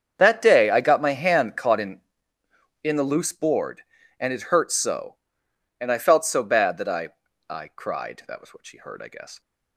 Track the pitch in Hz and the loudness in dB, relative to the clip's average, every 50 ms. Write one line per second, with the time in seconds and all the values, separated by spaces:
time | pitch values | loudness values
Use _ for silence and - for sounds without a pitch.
0 | _ _ _ - 185 214 220 220 - 220 185 127 107 107 101 120 123 151 143 127 | _ _ _ 4 4 4 4 4 4 6 6 6 6 4 2 2 4 4 2 4
1 | 147 143 139 127 156 185 175 156 123 104 - - - 123 110 104 104 98 95 - | 2 -2 -4 -2 0 2 2 2 0 0 -6 -4 0 0 0 0 -2 -10 -12 -18
2 | _ _ _ _ _ _ _ _ _ _ _ _ _ _ _ _ - 151 151 147 | _ _ _ _ _ _ _ _ _ _ _ _ _ _ _ _ -4 -4 -2 -2
3 | 139 139 143 165 170 - - _ 156 160 143 104 78 65 62 - _ _ _ _ | -2 0 -2 -2 -2 -4 -6 _ -2 0 0 0 -2 -6 -10 -16 _ _ _ _
4 | _ _ _ _ 127 131 131 110 - - 175 170 - - - - - 117 82 - | _ _ _ _ -6 -6 -6 -8 -4 0 0 0 0 0 -4 -4 -2 -4 -4 -6
5 | - - _ _ _ _ _ _ _ _ _ _ _ _ _ _ 123 123 123 117 | -8 -14 _ _ _ _ _ _ _ _ _ _ _ _ _ _ -4 -4 -4 0
6 | - 185 160 156 - - - 139 117 101 117 110 101 92 87 82 98 98 92 85 | 4 4 4 4 2 -2 -4 -4 -2 2 2 2 2 2 -2 -4 -6 -6 -6 -6
7 | 85 82 _ _ _ _ _ _ _ - 78 80 76 76 _ - - 104 82 69 | -8 -10 _ _ _ _ _ _ _ -14 -12 -12 -12 -16 _ -12 -8 -8 -6 -6
8 | 60 58 62 - - - - - - - - - _ - - - - - - - | -8 -10 -14 -16 -16 -16 -16 -16 -16 -20 -20 -20 _ -20 -20 -20 -18 -18 -16 -16
9 | 53 - - - - - - - _ _ _ _ _ _ _ | -16 -18 -18 -20 -20 -20 -20 -20 _ _ _ _ _ _ _